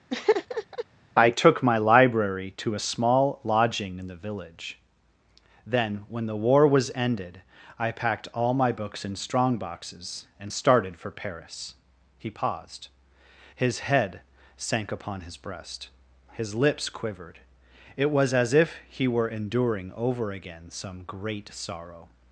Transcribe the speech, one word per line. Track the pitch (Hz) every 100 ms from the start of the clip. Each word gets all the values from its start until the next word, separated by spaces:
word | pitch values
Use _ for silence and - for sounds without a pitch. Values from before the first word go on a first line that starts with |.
| _ 247 - 415 - 508 - - - _ _ -
"I | 117
took | 117 127 120
my | 127 113
library | 107 120 131 113 101 95 95 -
to | 117
a | 104
small | - - 117 131 139 -
lodging | 110 110 117 - 98 92
in | 92
the | 87
village. | 104 104 82 82 - - _ _ _ _ _ _ _ _ 110
Then, | 123 110 104 104
when | 117 113
the | 107
war | 113 139 151
was | 139 123
ended, | 131 123 113 90 90 _ - - -
I | 113
packed | - 120 104 -
all | 117 120
my | 131 123
books | 107 104 -
in | 101 98
strong | - 127 127 113
boxes | 92 87 - 90 90 - - _
and | 101
started | - 147 123 95 87
for | 101
Paris." | - 104 82 82 - - - _ _ _ _
He | 117
paused. | - 127 85 82 - - _ _ _ _ - -
His | - 127 113
head | - 139 101 95 _ _ - -
sank | - 117 101
upon | 104 - 95
his | 85 -
breast. | - 87 - - - _ _ _ _
His | - 107
lips | 110 143 139 -
quivered. | - 113 90 85 - _ _ _ - -
It | - 143
was | 143 135
as | 127 120
if | 143 165 - -
he | - 131
were | 117 113
enduring | 110 107 120 123 104 92
over | 101 123 123 107
again | 98 90 82 85
some | - 101 92
great | 87 98 107 104 101
sorrow. | - - 85 85 85 85 _ _